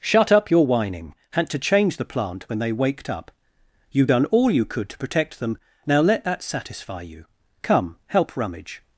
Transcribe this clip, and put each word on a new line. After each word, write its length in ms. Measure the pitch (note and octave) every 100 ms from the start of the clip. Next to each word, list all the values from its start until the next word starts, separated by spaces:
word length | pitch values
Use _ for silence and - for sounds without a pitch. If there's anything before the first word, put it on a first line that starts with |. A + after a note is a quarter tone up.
'Shut 280 | - A3 G#3
up 180 | G#3 -
your 160 | E3
whining; 480 | C#3 A#2+ G#2 F2 D#2+ - _
had 160 | - E3+
to 80 | C#3+
change 380 | - G3+ G3+ -
the 80 |
plant 440 | E3 C3+ G2 F#2 -
when 100 | A2
they 140 | A2+
waked 360 | A2+ C3+ C#3 -
up; 220 | F2+ - _ _ _ _ _ _
you 140 | C3+
done 200 | C3 B2 C3+
all 220 | A3+ B3+
you 160 | D#3
could 240 | G#2 - G2+
to 80 | -
protect 420 | C3+ D#3+ D#3 -
them, 180 | A#2 A2 _ _
now 160 | - D3
let 220 | E3+ A3
that 180 | F3+ F3+
satisfy 600 | - C#3+ - G#2+ - F#2
you; 240 | F2 D#2+ - _ _ _
come, 360 | - F3 F2+ - _
help 280 | G3+ E3 -
rummage.' 440 | G#2+ E2+ E2+ - _